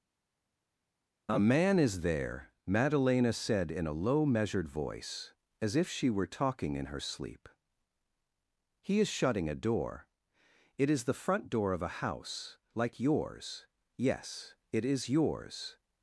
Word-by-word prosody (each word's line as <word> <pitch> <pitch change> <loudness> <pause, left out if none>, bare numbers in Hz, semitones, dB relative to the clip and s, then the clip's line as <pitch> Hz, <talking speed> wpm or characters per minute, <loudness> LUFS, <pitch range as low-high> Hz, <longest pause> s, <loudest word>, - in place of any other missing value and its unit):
"A - - +3
man 155 - +6
is 120 - +3
there," 80 -7 -3
Madalena 125 +2 +4
said 90 -6 0
in 80 0 -3
a 75 - -3
low, 125 - +2
measured 105 - +1
voice, 70 - -7 0.3
as 110 +5 0
if 170 +3 +3
she 135 - +1
were 100 -5 0
talking 130 - -2
in 70 0 -4
her 70 0 -8
sleep. - - -8 1.3
"He 195 +2 +1
is 210 - +5
shutting 100 -10 +1
a 75 - -2
door. 65 - -2 0.7
It 140 +3 +3
is 145 -6 +2
the - - +1
front 190 +3 -1
door 105 -6 +1
of 90 - -3
a - - -6
house - - -6 0.2
like - - -2
yours. - - -1 0.3
Yes, - - -3 0.2
it 115 +3 0
is 135 -2 0
yours. 160 - 0
115 Hz, 140 wpm, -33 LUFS, 90-140 Hz, 1.3 s, man